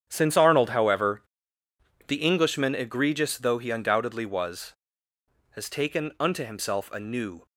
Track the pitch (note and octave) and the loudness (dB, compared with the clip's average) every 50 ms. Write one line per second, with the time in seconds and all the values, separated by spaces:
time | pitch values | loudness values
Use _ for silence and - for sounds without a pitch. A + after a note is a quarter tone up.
0 | _ _ - - D#3+ D#3 D3+ F3+ D#3 D#3+ D#3+ C#3 A#2+ A2 A#2 A#2+ A2 G#2 G2 F#2+ | _ _ -2 0 0 4 6 6 8 8 8 6 4 4 2 2 4 4 4 4
1 | G#2 G2+ G#2 - _ _ _ _ _ _ _ _ _ _ _ _ _ _ _ _ | 2 0 0 -2 _ _ _ _ _ _ _ _ _ _ _ _ _ _ _ _
2 | _ - C#3+ D3 D3+ E3 F#3 E3+ D#3+ D3+ - D3 C#3 C3 C3+ - B2+ A2+ - B2 | _ -6 -4 0 0 0 2 2 2 0 0 -2 -2 -2 -2 -4 -6 -6 -2 0
3 | C#3+ D3 D3+ C#3+ D3+ C#3 - - B2+ B2 A#2+ A#2+ A#2+ A#2+ A2+ A2+ G#2 G#2+ G#2 A2 | 0 0 0 -2 -2 -4 -4 -2 0 0 0 0 -2 -4 -4 -2 0 2 2 2
4 | A2+ A#2+ A2 A2+ A2+ G2+ G2 F#2 F2+ F2 F2 - - - _ _ _ _ _ _ | 0 -2 -6 -6 -6 -4 -4 -4 -4 -4 -8 -12 -14 -16 _ _ _ _ _ _
5 | _ _ _ _ _ _ _ _ _ _ _ A2 - - - D3 C#3+ D3+ - E3 | _ _ _ _ _ _ _ _ _ _ _ -12 -12 -10 -4 -4 -4 -2 -2 -4
6 | D3+ D#3 - _ D3 E3+ F3+ - C3+ A2+ G#2+ G2 - - G2+ G2+ - - - G#2 | -6 -6 -6 _ -2 -2 -2 -4 -8 -10 -8 -8 -4 -4 -4 -4 -4 -6 -12 -10
7 | G#2 G#2+ A#2+ B2 A2+ G2+ F2 E2 - _ _ | -8 -6 -4 -4 -4 -6 -8 -12 -20 _ _